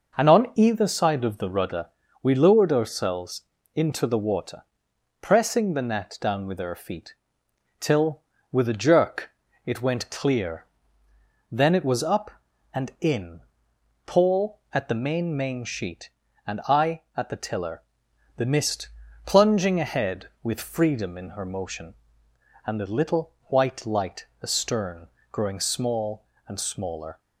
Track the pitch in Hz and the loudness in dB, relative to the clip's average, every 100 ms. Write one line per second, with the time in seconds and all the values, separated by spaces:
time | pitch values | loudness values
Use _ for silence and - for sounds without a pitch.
0 | _ - 151 175 247 - 226 226 202 - | _ 2 8 8 6 4 4 4 0 2
1 | 165 147 120 104 95 98 95 87 82 _ | 2 2 -2 -2 -2 0 -2 -4 -8 _
2 | _ _ 131 131 165 220 185 131 110 - | _ _ 0 6 6 6 4 2 -2 -4
3 | 101 90 90 - _ _ _ - 160 - | -4 -4 -8 -14 _ _ _ -2 -2 -2
4 | 127 117 104 92 - - _ _ _ _ | -2 0 0 -2 -4 -18 _ _ _ _
5 | _ _ - 208 220 233 208 143 123 107 | _ _ 2 2 4 -2 0 -2 -2 -4
6 | 95 - 107 98 95 92 87 87 - 85 | -6 -4 -4 -2 -6 -6 -6 -8 -10 -12
7 | - _ _ _ _ _ _ _ - 151 | -12 _ _ _ _ _ _ _ 2 2
8 | 156 147 _ _ _ 127 120 110 120 165 | 2 -4 _ _ _ 0 0 0 6 6
9 | 113 - - _ _ _ - 117 127 123 | 6 -4 -14 _ _ _ -8 -4 -2 -2
10 | - - 143 127 90 80 _ _ _ _ | -6 -2 0 2 -2 -8 _ _ _ _
11 | _ _ _ _ _ 113 147 180 143 123 | _ _ _ _ _ 2 4 4 2 0
12 | 151 208 - - _ _ _ 135 131 _ | 0 -2 -2 -20 _ _ _ -6 -6 _
13 | 160 123 87 82 _ _ _ _ _ _ | -2 -2 -6 -16 _ _ _ _ _ _
14 | - 180 180 185 208 - _ 139 - 117 | 0 2 4 2 -2 -8 _ -6 -2 -4
15 | 139 165 175 143 135 127 117 - 98 85 | -2 -2 -2 -4 -4 -6 -8 -8 -8 -8
16 | - _ _ _ - 104 - 143 160 160 | -20 _ _ _ -10 -8 0 2 2 -4
17 | _ - 123 - - 107 85 82 _ _ | _ -8 -8 -8 -6 -6 -6 -8 _ _
18 | _ _ _ - 120 147 - - - - | _ _ _ -6 -2 0 -2 -6 -12 -18
19 | - - - 196 214 208 190 180 139 143 | -20 -16 2 4 6 4 2 0 -2 -2
20 | 101 92 - _ 117 107 - - 165 131 | -4 -6 -14 _ -6 -4 -6 0 0 2
21 | 95 90 92 104 92 95 92 - 82 - | -4 -8 -12 -10 -8 -6 -8 -10 -14 -18
22 | _ _ _ _ _ _ - 107 95 113 | _ _ _ _ _ _ -8 -6 -4 -2
23 | 160 170 156 _ _ 131 131 - 110 107 | 0 -2 -2 _ _ 2 2 -4 -4 -2
24 | 92 - - _ 107 - - 117 95 85 | -4 -10 -20 _ -6 -4 -2 -4 -4 -10
25 | 85 _ _ - 101 95 - - 123 117 | -20 _ _ -4 -4 -4 -6 -2 -2 -2
26 | 107 107 _ _ - 98 - - 92 80 | -4 -8 _ _ -14 -10 -8 -6 -8 -8
27 | 78 - _ _ | -12 -16 _ _